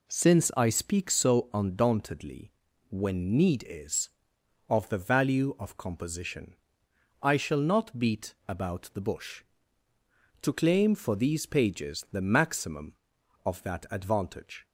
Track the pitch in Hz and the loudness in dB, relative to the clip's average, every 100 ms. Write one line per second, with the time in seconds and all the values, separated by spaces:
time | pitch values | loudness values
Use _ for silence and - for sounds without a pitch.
0 | _ - 170 175 - - 117 - - 202 | _ 4 6 6 4 2 2 2 0 -2
1 | - - 131 120 - 104 98 92 120 107 | 0 0 4 2 2 -2 -2 2 2 2
2 | - 78 73 65 - _ _ _ _ 95 | -2 -12 -10 -14 -18 _ _ _ _ -4
3 | 98 92 90 120 190 127 - 80 73 - | -2 -2 0 4 4 2 -4 -14 -6 -6
4 | - _ _ _ _ _ - 110 - 101 | -6 _ _ _ _ _ 0 0 0 -6
5 | 90 127 135 131 135 - 101 - 92 87 | 0 2 4 2 0 -4 -12 -8 -10 -8
6 | 87 85 90 - 80 - _ _ _ _ | -8 -8 -10 -12 -16 -20 _ _ _ _
7 | _ _ 139 147 - 147 147 214 220 123 | _ _ 0 0 0 0 2 2 0 -2
8 | 120 107 - _ - 92 92 87 - 101 | 0 0 -8 _ -10 -6 -4 -6 -8 -6
9 | 104 82 - - _ _ _ _ _ _ | -4 -6 -10 -16 _ _ _ _ _ _
10 | _ _ _ _ - - 160 185 214 208 | _ _ _ _ -4 2 4 4 4 2
11 | - 101 131 156 - 151 110 - 73 - | 0 0 2 0 0 2 2 0 -8 -10
12 | - 98 95 123 160 - - 73 78 _ | -8 -4 2 2 2 -4 -8 -10 -12 _
13 | _ _ _ _ 98 90 98 87 - 107 | _ _ _ _ -6 -6 -8 -8 -8 -8
14 | 92 107 90 - - - _ | -2 -2 -2 -10 -16 -20 _